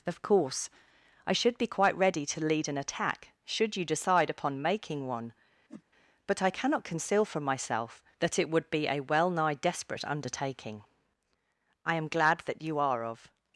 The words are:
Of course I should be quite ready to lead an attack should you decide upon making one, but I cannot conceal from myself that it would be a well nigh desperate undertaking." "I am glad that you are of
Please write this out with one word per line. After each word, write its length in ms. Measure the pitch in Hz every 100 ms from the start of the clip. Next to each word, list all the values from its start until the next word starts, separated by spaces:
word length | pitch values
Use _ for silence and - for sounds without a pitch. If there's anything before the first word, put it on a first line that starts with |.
Of 160 | - 170
course 480 | - 202 135 - - - _ _ _ _ -
I 60 |
should 240 | 190 240 247
be 80 | 233
quite 280 | - 196
ready 300 | - 190 180
to 200 | 143 -
lead 220 | 156 156 156
an 100 | 143
attack 560 | 139 - 190 - - _
should 320 | - - 220 202
you 80 |
decide 440 | 160 151 - 180 151
upon 320 | - 147 139
making 440 | 151 214 - 147
one, 280 | 131 120 117 _ _ _ _ - _ _ _ _ -
but 160 | 202
I 80 | 190
cannot 320 | - 262 240
conceal 420 | - 165 - 202
from 200 | 214 160
myself 580 | 143 131 - 113 117 - _ _
that 200 | 165 -
it 120 | 151
would 180 | 160 156
be 200 | 156 143
a 120 | 143
well 300 | 131 151 180
nigh 240 | 170 156
desperate 480 | 147 175 - - 156
undertaking." 800 | - 147 131 - 135 131 117 107 - _ _ _ _ _ _ _ _ _
"I 100 | 160
am 140 | 165 156
glad 320 | 165 156 165
that 200 | - -
you 200 | 160 147
are 240 | 143 123
of 260 | 113 117 - _ _